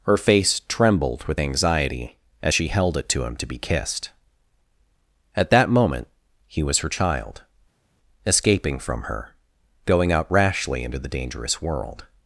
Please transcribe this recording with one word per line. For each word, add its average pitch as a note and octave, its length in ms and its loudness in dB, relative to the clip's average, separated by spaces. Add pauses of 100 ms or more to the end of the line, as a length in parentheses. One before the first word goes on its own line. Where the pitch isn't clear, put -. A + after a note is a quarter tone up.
Her G2+ 140 4
face G2+ 500 4
trembled D2+ 580 2
with D#2 160 -2
anxiety C#2 760 -2 (260)
as D2+ 120 0
she E2 140 0
held F2+ 300 0
it C2+ 120 -6
to C2 160 -2
him A#1 120 -6
to - 100 -8
be B1+ 120 -10
kissed. - 520 -6 (1200)
At F#2+ 160 0
that A#2+ 200 6
moment E2+ 380 2 (380)
he - 160 -4
was C#2+ 160 0
her D#2 100 -4
child, D2 560 -4 (800)
escaping F2+ 540 2
from A#1+ 240 -6
her, - 320 -10 (500)
going F2+ 260 4
out D#2+ 200 2
rashly F#2 520 2
into B1 160 -6
the C#2 100 -8
dangerous B1 540 -6
world. D2+ 440 -6 (180)